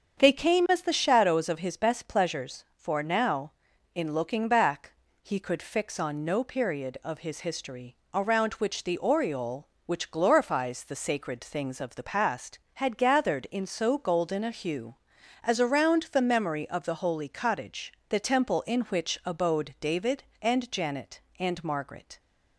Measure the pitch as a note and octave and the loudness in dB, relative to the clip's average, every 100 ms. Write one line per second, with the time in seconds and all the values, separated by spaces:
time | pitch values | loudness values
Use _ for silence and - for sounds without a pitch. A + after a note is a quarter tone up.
0 | _ - C#4 C#4 D#4+ F4+ F4+ F4+ - - | _ 6 6 6 2 4 4 2 2 0
1 | - B3 F#3+ D#3+ D#3+ D#3+ F3+ - A3 A#3+ | 4 6 6 4 0 -4 -4 0 0 0
2 | - G#3 F3+ D3 B2+ - _ _ - D3 | -2 0 0 -2 -10 -14 _ _ -2 -2
3 | D3+ F#3 A#3+ C#3+ D3 _ _ _ _ F3+ | 0 0 2 0 -4 _ _ _ _ -6
4 | D#3+ D3+ E3 A3 A3+ A#3 E3 D3 - _ | -2 -2 -2 -2 2 4 4 0 -14 _
5 | _ _ - G3 - E3+ - - - - | _ _ -6 -6 -2 -6 -2 -4 -4 -6
6 | D#3 D3 D#3 G3+ B3+ C4 A3 D3 C3 B2+ | -4 -4 -2 -2 -2 -2 -2 -2 -8 -8
7 | D3+ D3+ E3 C#3+ F3 D#3 - B2+ B2 _ | -10 -8 -8 -6 -6 -8 -10 -14 -14 _
8 | _ F#3+ G3 A3+ A3 - G3+ - - F3 | _ -4 2 2 2 -2 -4 -2 -4 -2
9 | G#3+ D#4 A3 C3+ A#2+ C3 - _ - E3+ | 0 2 0 -2 -4 -6 -12 _ -6 -4
10 | - D#3+ F#3+ D4+ - D3 B2+ B2+ - C#3 | -4 2 6 6 4 -2 -2 -8 -10 -6
11 | - C#3+ - A#2+ - D3+ C3+ B2+ B2+ - | -2 -4 -4 -8 -6 -6 -6 -6 -10 -10
12 | - G3 G3 B2 - - _ - C4+ G#3+ | -4 0 0 -2 -12 -20 _ -4 -4 2
13 | B3 D4 B3+ C#3+ - G3 F#3+ - A3+ C#4+ | 4 4 2 -2 -4 -6 -6 -2 0 0
14 | - E3+ E3 G3 A3+ A3 F3 C#3+ A2+ B2+ | 2 0 2 -2 -4 -6 -6 -6 -8 -16
15 | _ _ - - - A#3 A#3+ C#4+ D#4+ E4 | _ _ -20 -4 0 2 4 4 4 4
16 | - C4+ B3 A#3 F#3+ D3+ - E3+ E3 E3 | 2 2 4 2 2 -4 -4 -4 -4 -2
17 | F3+ D#3+ D3 - A#3+ F3+ G#2 - - _ | -2 -2 -6 -2 -2 -2 -6 -12 -14 _
18 | _ G#3 - C4 B3+ E3+ - B3 A3+ F3+ | _ -2 2 2 2 0 0 -2 0 -2
19 | - - F#3 E3+ F3 D#3 D3 - D3+ E3+ | -2 -6 -6 0 2 2 -2 -6 -2 -2
20 | A3+ C#4 _ _ A3 B3+ A#3+ - D#3 C#3 | -2 -4 _ _ 0 0 -2 -4 -2 -4
21 | - - _ - F#3 E3+ D#3+ D3 C3+ - | -10 -20 _ -4 -4 -2 -4 -4 -4 -14
22 | _ - _ _ _ | _ -20 _ _ _